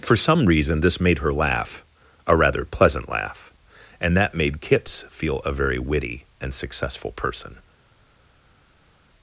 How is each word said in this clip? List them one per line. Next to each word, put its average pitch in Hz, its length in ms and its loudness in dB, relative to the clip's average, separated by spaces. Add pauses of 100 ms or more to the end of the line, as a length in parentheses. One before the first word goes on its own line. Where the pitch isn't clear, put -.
For - 140 4
some 156 320 4
reason 78 340 2
this 85 180 4
made 87 200 2
her 78 120 0
laugh 69 540 -4 (420)
a 82 80 6
rather 73 300 2
pleasant - 440 2
laugh, - 440 -10 (460)
and 87 180 2
that 101 160 2
made 73 280 -2
Kipps - 480 0
feel 71 300 -4
a - 120 -4
very 67 280 -2
witty 64 460 -4 (140)
and - 140 -8
successful - 580 -6
person. - 480 -8 (1600)